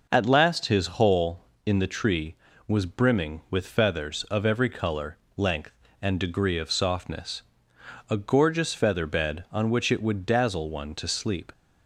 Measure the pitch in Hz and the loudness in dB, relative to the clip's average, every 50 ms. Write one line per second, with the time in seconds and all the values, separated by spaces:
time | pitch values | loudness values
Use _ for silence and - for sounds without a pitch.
0 | _ _ - 127 101 117 131 143 160 175 165 - - - 110 98 87 - - - | _ _ 2 2 4 6 6 6 6 4 2 -2 0 2 2 2 2 -2 2 4
1 | 113 104 95 87 85 85 87 - _ _ _ _ _ 107 101 98 95 92 - - | 4 6 6 4 2 -2 -4 -8 _ _ _ _ _ 0 0 0 0 -2 -4 -2
2 | - 110 92 82 78 80 - _ _ _ _ _ _ - 107 107 95 87 - - | 0 0 0 0 -2 -6 -12 _ _ _ _ _ _ -2 0 0 0 -2 0 2
3 | 123 127 123 98 80 76 78 82 - _ 95 95 - - - - 110 101 85 80 | 4 4 4 2 0 -4 -8 -12 -8 _ -4 -4 -4 -2 0 2 2 2 2 -2
4 | 73 76 - - - - 104 107 98 110 107 117 127 117 - - - 87 78 76 | -6 -6 -8 -8 -6 -4 -4 0 0 0 0 0 -2 -2 -2 -4 -4 -2 -2 -4
5 | 73 73 - _ _ _ _ - 101 95 85 76 73 - _ _ _ _ _ _ | -6 -8 -12 _ _ _ _ -2 0 0 0 -2 -8 -14 _ _ _ _ _ _
6 | - 98 95 87 95 87 85 101 98 95 87 82 80 - - - 98 92 90 90 | -2 -2 0 0 -2 -2 0 0 0 0 0 -2 -4 -4 -2 -2 0 0 -2 -2
7 | - - 82 80 90 - - - _ _ _ _ _ _ _ _ - - - - | -6 -8 -10 -10 -10 -10 -12 -12 _ _ _ _ _ _ _ _ -20 -20 -20 -20
8 | - - 113 104 101 - - 135 151 160 160 165 160 - - - - 107 95 87 | -6 -4 -4 -4 0 2 4 4 4 4 2 0 -4 -4 0 2 2 2 2 0
9 | 82 78 80 82 78 78 76 85 92 _ - 107 107 113 117 120 - - 123 - | -4 -2 -2 0 0 0 -4 -6 -10 _ -4 -2 0 0 0 0 0 0 -2 0
10 | 107 110 107 98 92 107 117 120 127 113 95 85 78 78 78 73 73 76 76 - | 0 -2 -2 -2 0 0 2 2 2 0 -2 -4 -6 -6 -6 -8 -8 -8 -10 -10
11 | - 82 - - - 110 98 80 - - _ _ _ _ _ _ _ | -6 -6 -6 -4 -4 -4 -4 -4 -6 -14 _ _ _ _ _ _ _